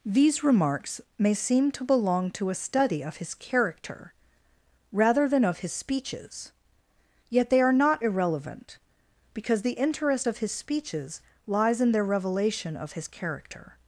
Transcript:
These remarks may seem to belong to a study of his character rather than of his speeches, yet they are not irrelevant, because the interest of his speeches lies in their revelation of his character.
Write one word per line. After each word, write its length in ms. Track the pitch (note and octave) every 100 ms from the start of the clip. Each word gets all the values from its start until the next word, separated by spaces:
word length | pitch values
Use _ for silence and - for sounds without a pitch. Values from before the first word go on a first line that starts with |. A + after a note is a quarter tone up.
These 360 | G#3+ G#3 D4 D4
remarks 580 | D4 A3+ D3+ C#3 - - _ -
may 160 | G#3
seem 360 | G#3 - B3+ C#4
to 100 | -
belong 480 | B3+ C4 G3+ F3+ F#3
to 180 | - F#3+
a 60 |
study 480 | F#3 - C4 C4+ D3+
of 140 | C#3+ -
his 180 | -
character 760 | - - B3+ G#3 - - - - _ _ _ _ _ _ _ _
rather 380 | G3+ A3 A#3+ C#4+
than 160 | C#4
of 140 | G3+ F3
his 140 | F3+
speeches, 760 | - - C4+ - - - - - _ _ _ _ _ _ _ _
yet 220 | A#3+ A#3+
they 100 | C4
are 120 | B3+
not 280 | C4 C#4+ D#4
irrelevant, 760 | A3+ F#3+ F3+ D3+ C#3+ - - - _ _ _ _ _
because 280 | - - A3
the 160 | B3 A#3+
interest 500 | C#4+ D4 D4 C4+
of 120 | B3 G#3+
his 160 | G#3
speeches 680 | - - D4 - D#3 C#3 - _ _ -
lies 340 | G3+ A3+ A#3
in 100 | A#3+
their 140 | A3
revelation 720 | G3 G3+ F#3 F#3+ G#3+ - E3 D#3+
of 160 | D3+
his 160 | E3 -
character. 640 | - F3 C#3+ - - - -